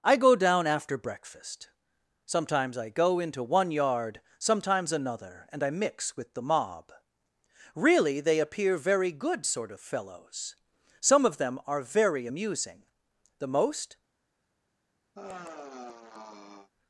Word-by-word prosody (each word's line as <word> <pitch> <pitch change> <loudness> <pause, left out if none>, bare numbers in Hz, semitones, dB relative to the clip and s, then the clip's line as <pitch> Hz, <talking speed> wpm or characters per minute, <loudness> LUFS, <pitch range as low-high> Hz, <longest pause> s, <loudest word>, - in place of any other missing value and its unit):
I 270 - +7
go 260 -1 +8
down 180 -5 +3
after 150 -2 -1
breakfast; 115 - -12 0.6
sometimes 145 -6 -1
I 115 -3 -7
go 175 - +2
into 150 -7 -5
one 185 +8 +2
yard, 130 -7 -1 0.2
sometimes 195 -5 +1
another, 115 - -6
and 150 -1 -6
I 140 - 0
mix 185 +8 -4
with - - -13
the - - -7
mob. - - -2 0.8
Really 150 - +4
they 160 +1 +3
appear 185 +5 0
very 185 +2 +1
good 315 - -4
sort - - -2
of - - -16
fellows! - - -9 0.5
Some 275 -1 +7
of 235 - +1
them 130 +1 -3
are 145 +1 -3
very 145 - +1
amusing. 165 - -5 0.5
The 140 - -7
most 140 - -1
160 Hz, 125 wpm, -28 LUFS, 135-195 Hz, 0.8 s, go